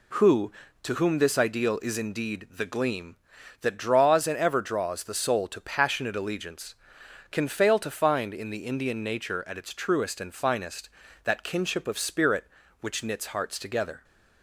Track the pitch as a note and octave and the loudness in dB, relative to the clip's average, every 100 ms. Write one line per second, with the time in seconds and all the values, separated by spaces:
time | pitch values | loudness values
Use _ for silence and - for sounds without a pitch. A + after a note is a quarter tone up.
0 | _ - G#3 B2 G2+ - - _ - B2+ | _ 6 6 6 0 -10 -20 _ -6 0
1 | E3+ D#3 C#3+ - A#2 A#2 A#2 A2 A#2+ A2+ | 2 4 4 4 2 2 0 0 -2 -4
2 | G#2+ G2+ A2+ G#2 F#2 F#2 G2+ A2+ B2+ G2 | -4 -4 -6 -6 -10 -8 -4 -2 -2 -2
3 | E2+ E2 _ - - - A#2+ G2+ A2 B2+ | -10 -20 _ -20 -20 -4 -4 -2 4 6
4 | C#3+ D#3+ D#3 D3+ E3 C#3 G2+ A2 F2 F2+ | 8 6 2 0 2 2 0 -2 -2 -4
5 | - G#2+ - A#2 F#2 - - - C#3 - | -6 -4 2 2 0 -8 -6 2 2 2
6 | B2 G#2 G2+ G#2 F2 E2 - - - - | -4 -4 -4 -6 -8 -12 -16 -18 -20 -20
7 | - - - - C#3+ - G3+ A3 D#3 - | -20 -20 -6 -2 -2 4 4 4 0 0
8 | D#3 D3 G#2+ G2 A2 G#2+ G#2 C3 C3 A2+ | 2 2 -2 -6 -8 -8 -6 -4 -2 -2
9 | G#2+ A2+ - F2+ - F#2+ - - - E3+ | -4 -4 -4 -6 -6 -10 -10 -8 0 0
10 | G#2 - F#2 - C3 A#2+ F2 - - _ | 0 -6 -10 -2 -2 0 -4 -12 -16 _
11 | - - - G#2+ - F3 F#3 E3+ - G#2+ | -20 -8 -4 -4 -2 -2 -2 -2 -4 -4
12 | - - D3+ G2+ _ _ _ _ A2 - | -4 2 4 2 _ _ _ _ -8 -6
13 | A2+ G#2 - G#2 F#2+ - G2 A#2 F2+ - | -6 -6 -4 -4 -4 -8 -4 -4 -4 -8
14 | _ _ _ _ | _ _ _ _